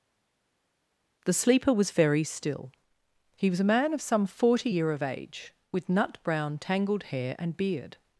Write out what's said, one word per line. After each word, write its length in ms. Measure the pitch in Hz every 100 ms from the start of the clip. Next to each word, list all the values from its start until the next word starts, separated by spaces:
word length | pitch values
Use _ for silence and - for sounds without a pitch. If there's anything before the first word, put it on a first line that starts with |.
| _ _ _ _ _ _ _ _ _ _ _ _
The 80 | -
sleeper 400 | 175 - 254 -
was 180 | 220 196
very 320 | - 151 147
still. 480 | 156 - 156 - 131 _ _ _ _ _ _
He 140 | _ 196
was 120 | 180
a 40 |
man 280 | 196 226 302
of 80 | 311
some 260 | - 220 196
forty 440 | - 240 240 254
year 240 | 180 160
of 100 | 147
age, 520 | 143 127 - - - _ _
with 180 | 185 -
nut 280 | 185 233 -
brown 340 | - 156 147 147
tangled 460 | - 190 202 208
hair 320 | - 131 127 -
and 180 | 170 156
beard. 420 | 196 156 - - _